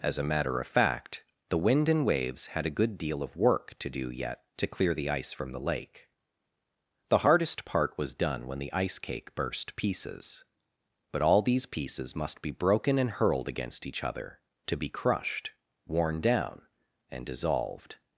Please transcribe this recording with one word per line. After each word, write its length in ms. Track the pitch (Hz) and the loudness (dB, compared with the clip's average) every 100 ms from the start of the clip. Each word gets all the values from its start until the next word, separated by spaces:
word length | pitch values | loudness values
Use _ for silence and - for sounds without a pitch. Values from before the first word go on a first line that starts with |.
As 140 | 76 76 | 0 0
a 60 | |
matter 360 | 73 76 65 62 | 0 0 0 -2
of 80 | - | 0
fact, 560 | - 104 62 - - _ _ _ | 2 2 0 -10 -16 _ _ _
the 100 | 87 | 0
wind 280 | 95 139 151 | 4 2 2
and 180 | 160 | 2
waves 420 | 120 73 64 65 - | 2 0 0 -2 -2
had 180 | 80 | -2
a 100 | 78 | -2
good 220 | 73 117 95 | 0 0 0
deal 240 | 78 73 | -4 -2
of 160 | 71 80 | -4 2
work 400 | 117 101 - - | 2 2 -4 -8
to 100 | - | -6
do 200 | 65 64 | -4 -6
yet 340 | 62 60 60 _ - | -6 -6 -8 _ -4
to 80 | |
clear 280 | - - 92 | -4 2 2
the 160 | 76 71 | 2 -2
ice 220 | 73 - | -2 -2
from 200 | - 67 | -4 -6
the 80 | 64 | -4
lake. 480 | 71 73 - - _ _ _ _ _ _ _ _ _ _ _ | -2 -4 -6 -20 _ _ _ _ _ _ _ _ _ _ _
The 100 | 104 | 4
hardest 460 | - 165 165 - | 6 6 4 -2
part 320 | - 87 76 - | -2 0 0 0
was 180 | 71 | -4
done 320 | 69 82 62 64 | -2 -2 -2 -6
when 120 | 69 | -6
the 140 | 69 | -4
ice 240 | 92 95 - | -2 0 -2
cake 380 | - 58 - | -4 -10 -8
burst 400 | - 65 - - | -4 -4 -4 -6
pieces, 680 | - 104 90 - 50 - - - _ _ _ _ _ _ | -4 -2 0 -2 0 2 2 -4 _ _ _ _ _ _
but 100 | 73 | 2
all 200 | 76 98 | 6 6
these 260 | 104 127 - | 4 0 0
pieces 480 | - 67 - 65 | -2 0 0 0
must 260 | 78 76 - | -2 -4 -4
be 100 | 76 | -6
broken 460 | 71 90 110 - 135 | 0 4 4 4 2
and 140 | 127 | 0
hurled 360 | 101 107 69 64 | 2 2 2 -2
against 380 | 64 62 - | -4 -2 -2
each 180 | 67 - | -2 -4
other, 360 | 62 60 50 - _ _ - | -4 -6 -10 -14 _ _ -4
to 100 | 76 | -2
be 120 | 71 | -2
crushed, 640 | - 127 98 - - - _ _ _ - | 0 0 0 -2 -6 -10 _ _ _ -4
worn 340 | 82 80 80 | 0 0 2
down, 400 | 110 120 55 50 _ _ _ _ _ | 2 2 -2 -8 _ _ _ _ _
and 140 | 65 | -10
dissolved. 760 | 65 64 82 67 53 50 - - _ | -6 -2 2 2 -2 -10 -16 -20 _